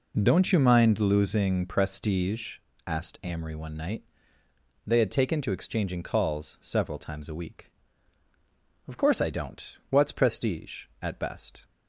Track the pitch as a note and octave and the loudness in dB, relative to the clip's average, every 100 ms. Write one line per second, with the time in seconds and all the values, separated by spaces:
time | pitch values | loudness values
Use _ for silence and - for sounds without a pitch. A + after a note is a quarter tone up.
0 | _ A#2 G#2 E3 F#3 E3 C3 A#2+ A2+ G#2+ | _ 0 4 4 4 4 6 6 6 4
1 | G2+ G2+ G2+ G#2+ G2 F#2 F2+ - G2 - | 4 4 4 2 2 0 0 0 0 0
2 | A2 F#2+ F2+ A2+ - - _ _ - D#2+ | 0 0 0 -4 -10 -16 _ _ -4 -4
3 | - - F2+ E2+ D#2+ D#2 D#2+ D#2 E2+ A2+ | -4 -10 -8 -6 -6 -8 -8 -6 -6 -6
4 | _ _ _ _ _ _ _ _ - A#2 | _ _ _ _ _ _ _ _ 0 2
5 | G#2 - C3 D#3 B2 F#2 - A#2 G2 F2+ | 2 0 0 0 -2 -4 -2 -2 -2 -4
6 | - A2+ F2 D2+ D2+ - - A2+ F2+ D2 | -2 0 0 -2 -6 -10 -4 -2 -2 -6
7 | - D2+ D2+ D#2 E2+ - - _ _ _ | -8 -10 -8 -8 -8 -12 -20 _ _ _
8 | _ _ _ _ _ _ _ _ - C3 | _ _ _ _ _ _ _ _ -18 0
9 | C#4+ - E2 D#2+ D2 - - - _ C3+ | 2 2 0 -2 -6 -10 -16 -18 _ 2
10 | D3 - B2 - A2+ E2 - - - _ | 2 2 0 2 -2 -4 -8 -16 -18 _
11 | F2 E2 - - - - _ _ | -8 -6 -8 -8 -14 -16 _ _